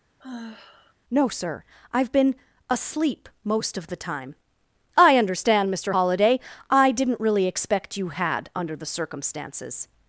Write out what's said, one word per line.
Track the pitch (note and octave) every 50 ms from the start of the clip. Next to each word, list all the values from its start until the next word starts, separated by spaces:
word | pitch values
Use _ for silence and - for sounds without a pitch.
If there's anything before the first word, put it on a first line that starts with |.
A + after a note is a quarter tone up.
| _ _ _ _ - C4 B3 A#3 A3+ A3+ A3 - - - - _ _ _ _ _ _ _
"No, | A#3+ C#4+ C#4+ A3
sir. | - - F3+ E3+ C#3+ - _ _ _ - - _ -
I've | B3 C4 A3+
been... | - C#4 C4+ C4+ B3+ _ _ _ _ _ _ -
asleep | B3 A#3+ - - - D4+ D#4+ D4 G#3 _ _ - _ _ _
most | G#3 G#3+ A3 - - -
of | G3 E3
the | - F3+
time." | - - - D#3 C#3 C3 C3+ D#3+ _ _ _ _ _ _ _ _ _ _ _ _
"I | - F4+ D#4+ C4+
understand, | B3+ A3+ F#3 F#3 - - A#3 G#3+ G#3 G3 G3
Mister | F#3+ F3+ -
Holliday. | G3+ F#3+ F#3 F#3 F3+ F3+ F3+ G#3 A3+ B3+ C4 - - - - - _
I | C4+ C4+ C4+ C4+
didn't | A#3+ A3+ C4+ B3 A#3+ -
really | A3 A3 G#3 G3+ F#3
expect | F#3 - - - - G#3 F#3+ - - -
you | G3 F#3+ E3+
had | C#3+ F3 F3+ D#3+ C#3 A2 D3+ - _
under | F3+ F3 D#3 D#3
the | C#3 D#3+
circumstances. | - - - D#3+ - - C#3+ C#3+ - - D3+ C#3+ C#3+ - - B2+ B2 C3+ - - _ _ _ _